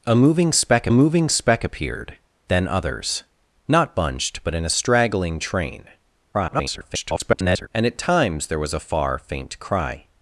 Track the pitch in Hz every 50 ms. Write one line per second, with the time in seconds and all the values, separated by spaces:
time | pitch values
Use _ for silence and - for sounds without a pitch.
0 | _ - 113 120 131 147 165 170 175 165 139 - - - 120 117 - 117 120 123
1 | 139 160 156 170 165 143 - - - - 117 - - 87 - - 78 64 58 55
2 | - - - _ _ _ _ _ _ - 92 90 92 - 92 95 87 76 64 57
3 | - - - - - _ _ _ _ _ _ _ _ - 143 170 156 - _ 95
4 | 82 73 64 65 - - - - - 85 80 82 82 80 - - - - 120 120
5 | 120 110 107 95 90 82 82 78 - - - 95 82 65 - 110 - - - _
6 | _ _ _ _ _ _ _ 104 180 - - 156 143 - - - - _ - -
7 | - - 82 - - - 95 - 95 92 90 - - - - 110 113 120 - -
8 | - - 175 175 139 98 80 76 - - 80 78 76 73 78 76 - - 87 78
9 | 73 67 65 - _ - 78 67 67 - - - - - 104 92 78 65 - -
10 | _ _ _ _